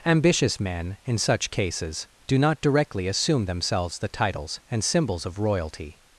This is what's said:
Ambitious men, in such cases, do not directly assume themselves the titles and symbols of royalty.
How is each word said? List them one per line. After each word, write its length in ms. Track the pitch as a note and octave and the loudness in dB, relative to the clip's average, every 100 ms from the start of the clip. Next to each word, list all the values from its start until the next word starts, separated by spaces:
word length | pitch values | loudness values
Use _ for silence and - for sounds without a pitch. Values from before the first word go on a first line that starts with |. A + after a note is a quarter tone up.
Ambitious 540 | E3 E3 E3 E3+ B2+ - | 4 6 6 4 0 0
men, 380 | G2 F2 F2 F#2+ | -4 -4 -6 -8
in 140 | - A2+ | -2 0
such 320 | - A2+ - | 2 0 0
cases, 580 | - F#2+ - D#2+ D2+ - _ - | -2 -2 -2 -6 -8 -12 _ 0
do 120 | C3+ | 4
not 240 | D3 D#3 | 4 2
directly 440 | D3 C#3+ D3 G2 F#2 | 2 2 0 -2 -2
assume 400 | G2 - D3 F#2+ | -2 0 2 0
themselves 520 | F2+ - G2 F2 - | -2 -2 -2 -2 -6
the 100 | G#2 | -8
titles 520 | - G#2+ D2+ D2+ - _ | -2 -2 -2 -8 -12 _
and 140 | A#2 | -4
symbols 420 | - F3 C3+ E2+ F#2 | 0 0 0 -2 -6
of 120 | F#2 | -2
royalty. 640 | G#2+ G2 D#2 - D2+ - _ | 0 0 -2 -8 -14 -16 _